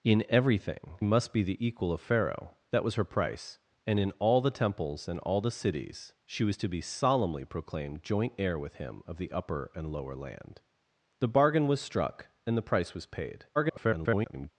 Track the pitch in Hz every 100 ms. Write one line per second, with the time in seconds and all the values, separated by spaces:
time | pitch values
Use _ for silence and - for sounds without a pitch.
0 | 113 107 - 123 131 107 - - - 82
1 | 104 113 - 110 92 98 117 - 90 80
2 | - 117 87 - - _ _ 117 110 110
3 | 95 - 78 - - - _ _ - 104
4 | 98 - 107 127 135 127 107 101 78 73
5 | - 85 - 98 113 - 104 73 50 -
6 | - _ _ - 107 98 104 85 - -
7 | 135 135 92 73 67 85 - 82 73 76
8 | - 104 120 - 95 80 73 - 69 50
9 | - 85 90 87 - 76 67 87 78 76
10 | 67 67 67 50 - - _ _ _ _
11 | _ _ 120 135 147 156 147 139 - 101
12 | 69 - - _ - 113 - 107 87 87
13 | - - 80 - - 147 156 - 113 85
14 | 80 101 - 67 69